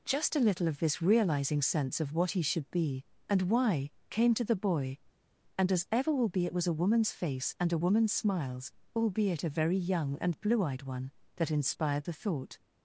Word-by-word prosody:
Just 295 +4 +1
a - - +3
little 195 -8 +2
of 150 -3 -3
this 160 0 0
realizing 160 - +3
sense 140 +1 +1
of 145 -3 -3
what 175 +3 +1
he 190 - 0
should 150 -1 -1
be, 145 -7 -2 0.2
and 195 -2 +3
why, 185 - +1 0.2
came 235 +2 +4
to 240 - -1
the 230 0 +1
boy, 160 -10 -1 0.6
and 190 0 +2
as 175 -1 +1
ever 265 +7 +2
will 250 -5 +2
be 180 -2 -1
it - - -5
was 180 0 -1
a 175 - +2
woman's 210 +8 +2
face 135 -7 -3
and 175 -1 0
a 165 - +2
woman's 205 +6 +3
smiles, 150 - -2 0.2
albeit 210 -7 0
a 165 - 0
very 160 +5 +1
young 170 -6 -1
and 175 -3 -1
blue 215 -1 +2
eyed 135 -3 -4
one, 130 0 -7 0.2
that 165 -2 -1
inspired 145 0 0
the 170 - -5
thought. 155 -4 -5
175 Hz, 205 wpm, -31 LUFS, 145-205 Hz, 0.6 s, came